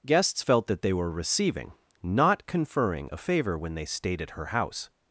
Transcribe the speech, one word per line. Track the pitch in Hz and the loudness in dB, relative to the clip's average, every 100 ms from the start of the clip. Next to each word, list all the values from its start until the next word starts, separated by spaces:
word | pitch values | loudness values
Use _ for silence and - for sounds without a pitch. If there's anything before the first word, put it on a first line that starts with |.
Guests | 131 160 196 - | 4 4 4 -2
felt | - 120 - | 4 4 4
that | 98 | 0
they | 98 | 0
were | 92 87 | 0 0
receiving, | 82 82 - 202 76 60 - _ _ | -2 -2 0 0 -2 -10 -16 _ _
not | 87 104 160 202 - | -2 4 4 2 -2
conferring, | 175 151 - 113 78 71 | -2 0 0 0 0 -6
a | - | -8
favor | - 180 110 82 | 0 0 0 -2
when | 80 | -4
they | 80 | -6
stayed | 78 - 95 87 | -6 -4 -4 -4
at | 78 - | -6 -8
her | 73 | -4
house. | 117 92 - - _ _ | -2 -2 -6 -14 _ _